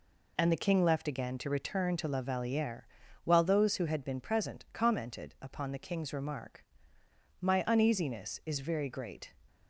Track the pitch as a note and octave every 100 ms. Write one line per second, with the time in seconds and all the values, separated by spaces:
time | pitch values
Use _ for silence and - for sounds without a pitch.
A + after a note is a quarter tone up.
0 | _ _ _ - E3+ E3 - F#3+ F3 D#3+
1 | - C3 B2+ B2+ C#3+ C#3 - G3 F3+ F3
2 | D3+ C3+ B2+ B2+ B2 C#3 C#3 A#2 - -
3 | - - - E3+ E3+ G3+ G#3+ - D#3+ D#3
4 | C3+ C3 - A3 D#3 G2+ - - A#3 F#3+
5 | A#2 - D2 - C3+ - C3+ C3+ - E3+
6 | D3+ C#3+ C#3+ C3+ - - _ _ - -
7 | _ _ _ _ F#3 F#3+ - A3+ A3 A3
8 | D3 A2+ F#2+ - - C#3+ C#3 D#3+ C#3 C3+
9 | A2+ - - - - _